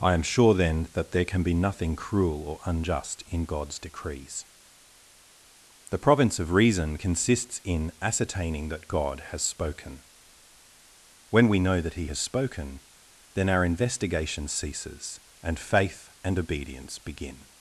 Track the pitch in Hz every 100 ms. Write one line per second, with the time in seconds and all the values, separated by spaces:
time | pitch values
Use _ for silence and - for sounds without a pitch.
0 | 92 87 80 - 117 95 85 80 80 -
1 | - 90 90 92 87 85 98 95 82 78
2 | - 104 90 76 76 78 - 82 78 73
3 | - - - 85 80 76 73 - 87 -
4 | - 69 67 - - - - - - -
5 | - - - - - - - _ - 95
6 | 139 143 120 - 82 92 117 95 78 76
7 | 92 85 - 123 - - 104 85 80 -
8 | 101 - 120 101 82 76 78 78 - 85
9 | 71 67 - - - - 80 71 - 67
10 | - - - - - - - - - -
11 | - - - 110 117 98 92 92 82 92
12 | 78 73 - 123 135 - 69 69 - -
13 | - - - - 95 92 90 85 120 -
14 | 98 85 78 - 71 - 78 - - -
15 | - - - - 85 80 - 104 95 -
16 | - - 95 92 82 76 67 65 67 -
17 | - 71 69 65 69 -